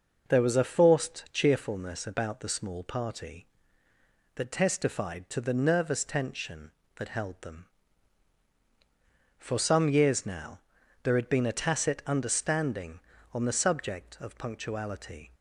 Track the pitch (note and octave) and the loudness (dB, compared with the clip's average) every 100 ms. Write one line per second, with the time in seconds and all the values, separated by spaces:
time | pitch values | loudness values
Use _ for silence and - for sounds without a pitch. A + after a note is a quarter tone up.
0 | _ _ _ C3 A#2+ B2 B2 - E3+ D#3+ | _ _ _ 4 6 2 2 8 8 8
1 | - - - - D3 C3 - G2 F#2 E2+ | 4 -10 -8 2 4 4 0 -6 -6 -8
2 | - G2 A2 G#2+ G#2+ - G#2 F2 F2+ B2+ | -6 -4 -4 -4 -6 -6 -6 -8 -6 -6
3 | A#2 - E2 E2 _ _ _ _ _ _ | -6 -8 -14 -14 _ _ _ _ _ _
4 | _ _ _ - B2 - F#3 - - - | _ _ _ -10 -8 0 0 2 -2 -2
5 | F#2+ F2 F#2 - A#2+ B2 C#3+ F3 D#3+ C3 | -6 -8 -8 -6 -2 2 2 2 0 -4
6 | - D3 C3 - - D#2+ D#2 _ _ - | -2 -4 -4 -8 -12 -12 -16 _ _ -12
7 | - A#2 G2+ F2 F2 D#2+ F2 _ _ _ | -8 -6 -6 -10 -14 -16 -20 _ _ _
8 | _ _ _ _ _ _ _ _ _ _ | _ _ _ _ _ _ _ _ _ _
9 | _ _ _ _ - A#2+ - D#3+ D#3 C#3+ | _ _ _ _ -4 -2 4 4 6 6
10 | C#3+ B2 G#2+ F2 D2+ - _ _ _ _ | 4 2 -4 -8 -10 -16 _ _ _ _
11 | - B2 A#2+ C3 A#2+ - - D#3 - C#3+ | 2 2 2 2 2 0 -2 0 0 -2
12 | - C#3+ A#2+ - - D#3 D3+ G2+ E2+ E2 | -2 -2 0 -2 0 0 0 -4 -8 -14
13 | _ - - A#2+ A#2+ A#2 F#3 D#3+ - F#2 | _ -20 -10 -2 -2 2 0 0 -4 -8
14 | - - A2+ - B2 A2 - G#2+ G#2+ G2 | -12 -16 -16 -10 -10 -8 -8 -6 -6 -8
15 | - D#2+ D#2+ _ | -12 -16 -18 _